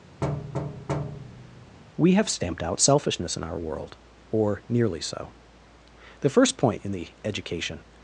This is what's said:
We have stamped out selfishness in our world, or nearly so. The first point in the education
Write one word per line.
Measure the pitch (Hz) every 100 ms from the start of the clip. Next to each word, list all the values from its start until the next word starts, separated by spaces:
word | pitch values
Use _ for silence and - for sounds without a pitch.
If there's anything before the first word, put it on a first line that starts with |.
| - - 147 147 - 143 151 - - 147 - - - - - - - - - -
We | 170
have | 190 -
stamped | - 87 85
out | 82 -
selfishness | - 143 - - 82 -
in |
our | 82 85
world, | 80 69 - - - - -
or | 110 104 101 -
nearly | 120 113 80
so. | - - - - - - - - - - - -
The | 143
first | 240 262 -
point | 123 92
in | 101
the | 98 80 -
education | 110 98 - 87 - 80 - -